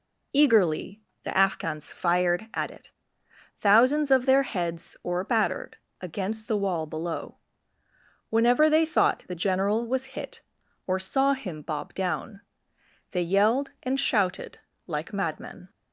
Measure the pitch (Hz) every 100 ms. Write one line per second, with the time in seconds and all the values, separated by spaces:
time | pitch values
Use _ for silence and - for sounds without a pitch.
0 | _ _ _ 269 294 220 175 156 - 190
1 | _ _ - - 196 - 175 151 - -
2 | 175 180 180 175 220 156 151 - - _
3 | _ _ _ - _ _ 208 214 254 302
4 | 285 262 247 269 269 190 170 170 - -
5 | 180 175 190 233 185 - - - _ _
6 | 180 196 190 220 - 214 196 170 156 160
7 | 170 160 - _ _ _ _ _ _ _
8 | _ _ _ 220 233 247 311 311 320 -
9 | 156 - - 175 190 185 196 220 233 254
10 | - - - - _ _ _ _ - 185
11 | - 269 277 269 190 156 147 151 156 -
12 | 185 151 85 202 _ _ _ _ _ _
13 | _ 180 170 196 208 254 277 _ 254 269
14 | - 233 185 - - - _ _ - 151
15 | 160 202 170 - - - 175 _ _